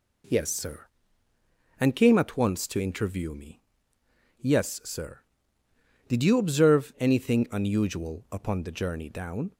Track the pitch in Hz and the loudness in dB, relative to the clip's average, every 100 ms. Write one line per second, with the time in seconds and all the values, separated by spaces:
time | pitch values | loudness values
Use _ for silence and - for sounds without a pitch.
0 | _ _ - 117 82 - 92 - - _ | _ _ -2 -2 -2 -8 -8 -12 -20 _
1 | _ _ _ _ _ _ _ _ 135 - | _ _ _ _ _ _ _ _ -2 4
2 | 233 220 - - 117 90 - 101 95 90 | 6 6 2 0 0 0 -4 -4 -4 -4
3 | 101 92 82 73 73 - _ _ _ _ | -4 -4 -6 -10 -16 -20 _ _ _ _
4 | _ _ _ _ 127 139 - - - - | _ _ _ _ 0 0 0 -10 -10 -10
5 | 80 - _ _ _ _ _ _ _ _ | -12 -14 _ _ _ _ _ _ _ _
6 | _ 120 151 247 185 139 156 147 135 - | _ 0 2 2 2 4 6 6 2 -2
7 | 127 127 - 120 117 101 101 107 104 85 | 2 2 2 0 0 -2 0 0 0 -2
8 | 82 80 - 98 - 95 82 82 92 82 | -8 -10 -10 -8 -4 -4 -6 -6 -6 -6
9 | 76 95 87 90 175 | -10 -10 -10 -8 -8